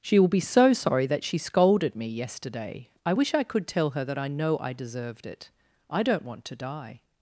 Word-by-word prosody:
"She 205 - +4
will 185 - +8
be 190 +2 +2
so 250 +10 +6
sorry 130 - +1
that 145 +1 -2
she 170 - -2
scolded 180 - +3
me 115 0 -7
yesterday. 120 +1 -9 0.2
I 170 - +2
wish 280 - +1
I 295 - +3
could 220 -7 -3
tell 155 -3 0
her 140 -2 -4
that 140 +1 -6
I 140 - -4
know 155 +2 -1
I 125 - -6
deserved 120 -2 -10
it. - - -14 0.4
I - - 0
don't - - +1
want - - -13
to - - -10
die." - - -11
150 Hz, 225 wpm, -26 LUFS, 125-185 Hz, 0.4 s, will